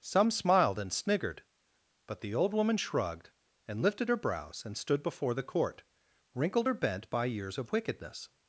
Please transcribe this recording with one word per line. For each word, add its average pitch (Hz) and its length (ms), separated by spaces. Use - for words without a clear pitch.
Some 214 280
smiled 170 480
and 98 120
sniggered; 165 520
but 107 140
the 101 120
old 175 200
woman 214 240
shrugged, 90 560
and 107 140
lifted 208 280
her 240 60
brows, 87 500
and 95 120
stood 143 240
before 143 320
the 127 100
Court, 127 400
wrinkled 196 340
or 262 60
bent 104 360
by 120 160
years 101 320
of 127 140
wickedness. - 580